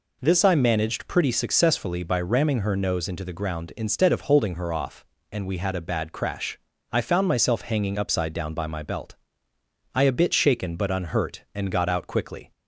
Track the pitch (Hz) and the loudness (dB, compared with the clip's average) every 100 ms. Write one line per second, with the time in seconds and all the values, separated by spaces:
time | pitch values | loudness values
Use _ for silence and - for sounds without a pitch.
0 | _ _ 135 175 196 165 123 107 110 - | _ _ 2 4 4 6 4 4 0 -4
1 | - 180 147 - 117 - 165 - 92 87 | 0 2 2 0 -2 2 2 2 -2 -4
2 | 87 90 90 120 151 131 104 98 95 92 | 0 0 2 2 2 0 0 0 0 0
3 | 85 87 90 87 101 85 85 - 110 - | -2 -6 -6 -4 -4 -4 -6 -6 -4 2
4 | 185 113 - 143 104 85 85 80 69 - | 2 2 4 4 4 -2 -2 -2 -4 -10
5 | _ _ _ 107 95 92 95 92 85 82 | _ _ _ -6 -4 -2 -2 -4 -4 -4
6 | 78 - - 73 - - _ _ _ 120 | -4 -4 -6 -4 -10 -10 _ _ _ -4
7 | - 175 196 123 - 117 - 110 101 98 | 0 0 2 2 2 0 0 0 0 -2
8 | 104 - 82 82 80 80 78 78 76 90 | -2 -2 -2 -2 -4 -4 -4 -6 -6 -6
9 | - - _ _ _ _ _ _ _ 131 | -8 -18 _ _ _ _ _ _ _ 2
10 | 139 123 - - 147 123 87 85 98 95 | 2 4 2 4 2 2 -2 -2 -2 -2
11 | 87 117 80 - _ 104 98 92 87 90 | 0 0 -2 -6 _ -4 -2 0 0 -2
12 | - 107 - - - _ | 0 -4 -4 -12 -14 _